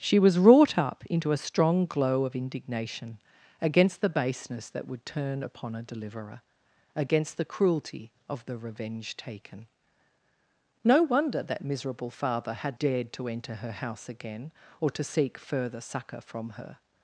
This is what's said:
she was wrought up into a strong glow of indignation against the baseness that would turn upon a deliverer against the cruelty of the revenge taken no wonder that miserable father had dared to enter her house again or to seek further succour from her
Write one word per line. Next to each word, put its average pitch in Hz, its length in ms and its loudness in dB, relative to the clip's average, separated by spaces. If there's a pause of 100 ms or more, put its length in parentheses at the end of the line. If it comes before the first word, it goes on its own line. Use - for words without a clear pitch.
she - 140 4
was 185 220 6
wrought 247 400 10
up 139 320 -4
into 165 200 0
a 147 60 2
strong 175 480 2
glow 135 400 0
of 127 100 -6
indignation 123 840 -8 (420)
against 175 400 4
the 202 80 2
baseness 131 580 -4
that - 200 -10
would 127 180 -12
turn 139 380 -6
upon 113 320 -10
a 113 80 -8
deliverer 110 580 -10 (540)
against 156 420 0
the 160 80 -2
cruelty 151 640 -2 (160)
of 117 200 -6
the 123 100 -8
revenge 113 580 -8
taken 107 520 -14 (1160)
no 269 200 6
wonder 269 400 0
that - 200 -6
miserable 131 460 -6
father 117 460 -4
had 131 240 -6
dared 127 340 0
to 123 160 -8
enter 117 260 -6
her 107 160 -8
house 113 380 -8
again 113 420 -12 (300)
or 156 100 2
to - 140 -6
seek - 340 -2
further 123 420 -4
succour 120 400 -10
from 113 300 -10
her - 280 -14 (260)